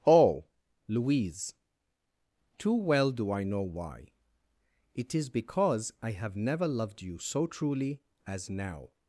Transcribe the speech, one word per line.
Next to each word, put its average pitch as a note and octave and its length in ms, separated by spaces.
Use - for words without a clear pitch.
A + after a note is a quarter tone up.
Oh! C#3 400
Louise, A#2 640
too G#3+ 160
well D3 380
do A2+ 200
I G2 120
know G2 180
why; E2+ 520
it - 180
is D3+ 160
because B2 720
I A2+ 120
have G2 220
never C#3 320
loved A2+ 360
you F2 160
so - 260
truly C#3+ 560
as F#2+ 240
now. F#2+ 420